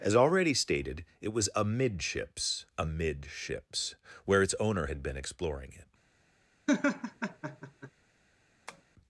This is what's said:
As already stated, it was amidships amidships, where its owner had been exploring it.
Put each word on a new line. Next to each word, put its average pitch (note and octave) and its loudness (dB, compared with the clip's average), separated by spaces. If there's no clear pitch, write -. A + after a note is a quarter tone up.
As G2+ 2
already D#3 6
stated, C#2+ -2
it F2+ -6
was G#2+ 0
amidships G#2+ -2
amidships, D#2 -4
where G2 6
its F#2+ 2
owner G#2 0
had C#2+ -4
been C2+ -4
exploring C#2 -6
it. - -20